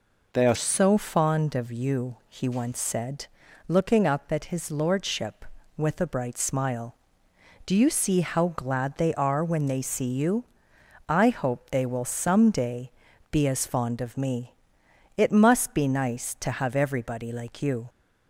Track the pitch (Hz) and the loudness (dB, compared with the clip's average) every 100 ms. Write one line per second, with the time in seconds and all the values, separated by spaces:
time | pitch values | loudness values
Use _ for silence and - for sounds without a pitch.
0 | _ _ _ 123 123 110 - - 196 208 | _ _ _ 4 4 4 0 2 4 4
1 | - 170 156 156 156 131 120 117 131 135 | 2 0 2 2 0 -2 -6 -4 -2 -2
2 | 127 117 _ - 127 123 120 123 - 117 | -4 -10 _ -6 -4 -2 -4 -6 -4 -4
3 | 120 143 - _ - - - 170 - 226 | -6 -10 -14 _ -20 -20 0 0 4 2
4 | 175 139 - 151 - 175 - 147 156 196 | 4 0 -2 -4 -4 -8 -6 -2 0 0
5 | - - 107 - - - _ - 151 - | -2 -6 -8 -10 -18 -18 _ -4 -4 -2
6 | 175 131 123 - - 139 135 120 117 _ | -4 -2 -6 -6 -4 -2 -2 -4 -8 _
7 | _ _ _ _ - - - 190 277 - | _ _ _ _ -20 -20 0 4 4 2
8 | - 185 165 165 175 160 127 131 135 - | 2 2 2 0 0 -2 -4 -2 -2 0
9 | 165 156 139 143 165 160 139 131 131 - | -2 0 0 0 0 0 0 -2 -4 -4
10 | 127 127 156 220 - _ _ _ _ - | -2 0 0 -2 -6 _ _ _ _ -20
11 | - 160 233 - 135 123 _ 135 127 123 | -2 4 4 4 -4 -4 _ -2 0 -2
12 | 123 - 180 196 226 175 120 123 127 _ | -4 -2 2 6 6 4 -2 -4 -12 _
13 | _ _ _ 156 139 131 - 135 117 117 | _ _ _ 2 2 0 -2 -2 -2 -4
14 | 120 135 135 123 123 _ _ _ _ _ | -6 -4 -4 -4 -8 _ _ _ _ _
15 | _ - 214 214 220 247 - - 139 135 | _ 0 4 6 6 6 2 0 0 0
16 | 131 120 - - - - 131 131 143 135 | -2 -4 -8 -6 -6 -2 -2 0 0 -2
17 | 113 117 117 117 120 - 147 123 120 _ | -6 -8 -8 -8 -10 -4 -2 -2 -6 _
18 | _ _ | _ _